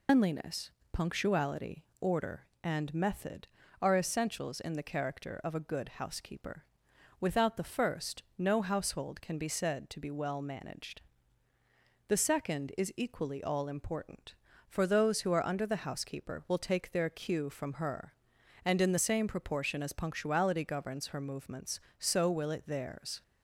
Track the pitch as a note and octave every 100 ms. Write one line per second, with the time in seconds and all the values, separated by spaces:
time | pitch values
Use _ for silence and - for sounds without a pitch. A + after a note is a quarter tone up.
0 | - C4+ F#3+ D3 - - - _ _ -
1 | E3+ - G3+ F#3 C#3 D3 - - _ _
2 | F#3 E3+ - - _ _ E3+ D#3 D3 D#3+
3 | G3+ - - - - _ - - F#3+ F#3
4 | F3 - A#3 - C#3 - E3 D3+ - D3+
5 | C3 - - G#2 E3 D#3+ D3+ D3 A#2 -
6 | B2+ - - - - D#3+ _ _ _ _
7 | - _ F#3 A3+ A3+ - - - F3 E3
8 | - - _ - F#3 A3 F#3 G3+ F#3+ -
9 | C#3 - - D#3 D#3 - F3 C#3 C#3+ -
10 | C#3+ D3 D3 C#3+ C#3+ C3+ - G1+ - -
11 | - _ _ _ _ _ _ _ _ _
12 | - G#3 - D4+ - D3 C#3 - F#3+ -
13 | B3 - D3 C#3 - C#3+ C#3+ C#3+ - D#3
14 | - - - - _ - _ - F#3 G#3
15 | A3 G#3+ F#3+ E3+ - F#3+ G#3+ G#3+ - C3+
16 | - C#3+ - D#3+ - F3 - F#3 - F3
17 | E3 - - E3+ C#3+ - C#3+ C#3 D#3+ B2
18 | - _ _ _ _ - F#3 F#3 F#3 F3+
19 | - A3 G#3+ F3+ - D3 C#3 C#3+ D3 -
20 | E3 - D3+ D3+ F#3+ E3 D3 C#3+ C3 C3+
21 | - D3 C#3 C#3 - - - - - _
22 | - F#3+ F3 E3 D3+ D#3 - C#3+ B2+ -
23 | - - _ _